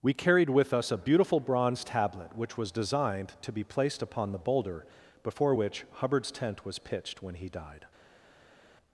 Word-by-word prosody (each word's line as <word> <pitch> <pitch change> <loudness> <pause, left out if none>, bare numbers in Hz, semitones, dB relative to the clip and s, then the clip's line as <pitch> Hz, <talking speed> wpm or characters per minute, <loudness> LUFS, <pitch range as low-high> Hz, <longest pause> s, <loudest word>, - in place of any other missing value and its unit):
We 135 +3 +4
carried 175 -3 +6
with 135 0 +4
us 120 -1 +1
a - - +1
beautiful 165 +3 +5
bronze 125 -2 +1
tablet, 90 -5 -2
which 115 +1 -6
was 110 -5 -3
designed 105 -4 -1
to - - -7
be 105 -1 -5
placed 135 +7 -1
upon 105 -4 -4
the 95 - -6
boulder 95 - -1 0.3
before 145 -2 +1
which 110 -6 0
Hubbard's 135 +1 0
tent 110 -10 -6
was - - -7
pitched - - -8
when 95 -2 -10
he 90 +1 -11
died. 80 -4 -13
120 Hz, 175 wpm, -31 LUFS, 95-135 Hz, 0.3 s, carried